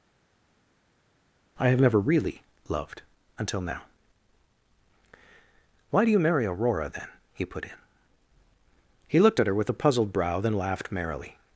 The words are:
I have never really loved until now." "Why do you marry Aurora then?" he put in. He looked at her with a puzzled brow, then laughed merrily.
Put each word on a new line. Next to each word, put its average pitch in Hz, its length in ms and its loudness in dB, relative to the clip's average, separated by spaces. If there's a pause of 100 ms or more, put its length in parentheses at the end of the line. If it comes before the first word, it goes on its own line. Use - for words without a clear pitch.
(1600)
I 127 100 2
have 127 120 4
never 113 180 6
really 110 440 0 (260)
loved - 320 -6 (380)
until 101 220 -4
now." 87 220 -8 (2000)
"Why 190 140 4
do 226 80 2
you 208 80 4
marry 156 260 2
Aurora 90 440 -2
then?" - 180 -14 (260)
he 92 120 -4
put - 180 -10
in. - 60 -14 (1400)
He 160 120 2
looked 214 200 4
at 107 80 2
her 98 80 0
with 104 160 -2
a 113 60 -2
puzzled 120 380 0
brow, 87 280 -2
then 110 140 0
laughed 95 380 -4
merrily. 82 460 -8 (180)